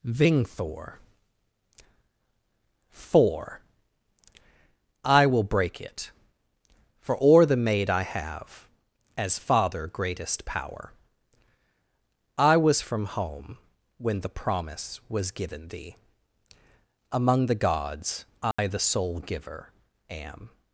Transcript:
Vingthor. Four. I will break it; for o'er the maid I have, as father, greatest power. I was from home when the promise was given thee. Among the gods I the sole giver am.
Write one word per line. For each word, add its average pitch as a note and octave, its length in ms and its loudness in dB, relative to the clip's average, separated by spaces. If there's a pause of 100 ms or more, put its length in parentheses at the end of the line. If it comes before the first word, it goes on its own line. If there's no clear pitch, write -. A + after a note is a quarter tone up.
Vingthor. A#2 880 0 (1900)
Four. - 720 2 (1400)
I C#3 220 6
will B2 180 2
break G2 380 -2
it; - 300 -14 (880)
for - 200 -2
o'er D#3 220 10
the C#3 140 2
maid G#2 320 2
I F#2 140 0
have, - 680 -10 (480)
as G2 200 -4
father, F2+ 500 0
greatest F2+ 580 -6
power. - 480 -8 (1400)
I D3+ 180 6
was D#3 240 4
from G#2+ 260 -4
home D#2 520 -8 (400)
when G#2+ 240 -2
the - 80 -6
promise - 800 -6
was G2 220 -4
given E2+ 360 -8
thee. E2+ 300 -14 (1120)
Among B2+ 360 2
the A2+ 140 0
gods D2+ 640 -4 (180)
I G#2+ 260 -2
the G2 120 -4
sole F2+ 400 -2
giver D#2+ 500 -10 (380)
am. D#2 420 -14 (240)